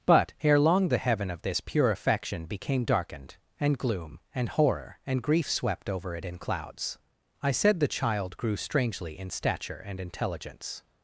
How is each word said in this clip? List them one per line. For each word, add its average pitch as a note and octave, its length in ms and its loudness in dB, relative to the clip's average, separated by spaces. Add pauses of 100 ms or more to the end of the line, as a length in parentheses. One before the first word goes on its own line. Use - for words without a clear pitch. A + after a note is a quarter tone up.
But, C#3+ 360 6
ere D3 180 6
long F3 280 4
the B2+ 100 2
heaven G#2 320 0
of E2+ 120 -6
this - 200 -2
pure C3+ 300 2
affection G2 540 0
became A#2 400 -2
darkened, E2+ 520 -2 (220)
and D3 180 2
gloom, E2+ 420 -2 (140)
and B2 160 -2
horror, G2 560 2
and C3 160 0
grief D#3 280 2
swept - 400 -2
over F2+ 260 -4
it E2+ 100 -6
in F2 120 -6
clouds. - 600 -6 (440)
I C#3 100 2
said G3+ 280 4
the D3 80 4
child G#2 500 -2
grew G#2+ 180 0
strangely G2 600 -2
in F#2+ 120 -8
stature - 540 -2
and F#2+ 160 -6
intelligence. F2+ 840 -6 (220)